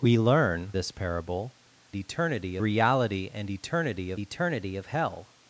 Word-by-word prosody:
We 120 -3 +7
learn, 110 - +4
this 95 -1 -1
parable, 90 +5 -5 0.4
eternity 100 - -2
reality 110 -2 +3
and 105 -1 -7
eternity 100 - -2
of 105 - -5
eternity 105 - -3
of 100 - -8
hell. - - -3
100 Hz, 130 wpm, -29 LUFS, 95-125 Hz, 0.4 s, We